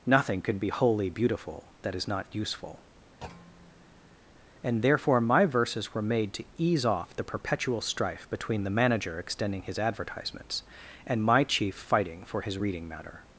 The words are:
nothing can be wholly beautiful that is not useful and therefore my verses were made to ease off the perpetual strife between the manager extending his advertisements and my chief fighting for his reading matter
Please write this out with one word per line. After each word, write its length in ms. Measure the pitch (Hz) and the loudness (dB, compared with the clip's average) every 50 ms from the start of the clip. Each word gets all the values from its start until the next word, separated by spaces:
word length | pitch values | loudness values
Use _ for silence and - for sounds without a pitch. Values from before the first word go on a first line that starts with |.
| _ | _
nothing 360 | 127 131 135 143 - 101 92 | 4 4 4 4 2 -2 0
can 160 | - - 107 | 0 -2 -2
be 120 | 98 107 98 | 0 -2 -2
wholly 400 | - - 135 120 110 104 101 92 | 0 2 4 4 4 2 0 -2
beautiful 640 | 82 95 113 120 110 - - - 78 - - - - - - | 0 0 0 0 0 -2 -6 -10 -12 -12 -14 -18 -20 -8 -6
that 120 | 104 92 | -6 -4
is 120 | 92 - | -4 -4
not 260 | - 101 95 - - - | -2 -4 -4 -4 -6 -6
useful 500 | 104 107 - - - - 82 80 - - - - - - - - - - - - - - - - - - - - - - - - - - - - - - - - - - - - - | -6 -6 -6 -6 -8 -10 -14 -14 -16 -20 -20 -20 -20 -20 -20 -18 -16 -16 -16 -14 -18 -20 -20 -20 -20 -20 -20 -20 -20 -20 -20 -20 -20 -20 -20 -20 -20 -20 -20 -20 -20 -20 -20 -18 -6
and 200 | - 131 117 110 | -2 0 2 4
therefore 380 | 104 131 147 135 - 151 131 120 | 4 4 4 4 4 4 4 4
my 240 | 117 113 123 160 202 | 6 6 6 6 6
verses 500 | 170 127 120 117 - - 113 101 - - | 4 4 2 2 2 -2 -6 -8 -4 -4
were 80 | 113 | -4
made 300 | 107 107 117 113 110 98 - | 0 2 2 2 0 -2 -4
to 100 | - - - - | -10 -12 -12 -4
ease 280 | - 165 170 175 147 123 | 0 2 2 2 4 4
off 320 | 117 101 87 87 - - | 2 2 2 -2 -6 -8
the 80 | - - | -8 -6
perpetual 560 | - - - - - 151 - - 131 123 107 | -6 -6 -8 -2 -2 -2 -2 0 -2 -2 -2
strife 480 | - - - - 110 90 85 - - - | -2 -4 -2 -2 -2 -2 -2 -8 -8 -8
between 320 | - - - - 113 107 | -8 -6 -2 -2 -2 -2
the 80 | 98 98 | 0 0
manager 480 | 98 113 123 123 117 107 - 90 82 85 | 2 2 4 4 4 2 0 -4 -6 -6
extending 440 | 87 - - - 113 101 98 92 | -6 -8 -4 -2 -2 -2 -2 -4
his 160 | - - 90 104 | -6 -6 -4 0
advertisements 840 | 107 113 107 - - - - - - - - - - - - - - - - - - - - - - | 0 0 -2 -2 -8 -8 -8 -8 -10 -10 -10 -10 -10 -8 -8 -10 -10 -12 -20 -20 -18 -18 -20 -16 -4
and 160 | - 127 110 | -2 0 2
my 220 | 107 113 117 131 143 | 4 6 6 6 6
chief 300 | - - - 107 98 - | 4 2 0 0 -2 -2
fighting 500 | - - - 120 110 98 85 82 85 - | -6 0 2 2 2 2 0 -6 -12 -12
for 180 | - - 104 | -6 -6 -4
his 160 | - 104 95 | -4 -4 -4
reading 320 | 98 104 104 90 85 82 | -2 -2 -2 -2 -4 -6
matter 380 | 82 80 78 - - - - - - - | -8 -10 -12 -12 -14 -16 -16 -20 -20 -20